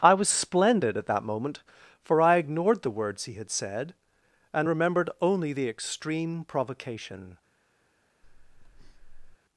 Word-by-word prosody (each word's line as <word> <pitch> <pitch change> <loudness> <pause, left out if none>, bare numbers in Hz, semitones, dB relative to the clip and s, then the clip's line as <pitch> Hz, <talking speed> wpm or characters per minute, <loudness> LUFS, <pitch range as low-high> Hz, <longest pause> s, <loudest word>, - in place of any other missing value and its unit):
I 170 +3 +10
was 200 +1 +2
splendid 195 - +3
at 105 - -5
that 100 - -1
moment, 110 +7 -6 0.4
for 160 0 +3
I 170 +1 +8
ignored 170 +8 +1
the - - -2
words 105 -2 -5
he - - -12
had - - -13
said - - -4 0.6
and 155 +1 +1
remembered 170 +2 +1
only 175 -4 +1
the 135 -2 -2
extreme 160 +8 -5
provocation. 120 - -8
155 Hz, 125 wpm, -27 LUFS, 115-175 Hz, 0.6 s, I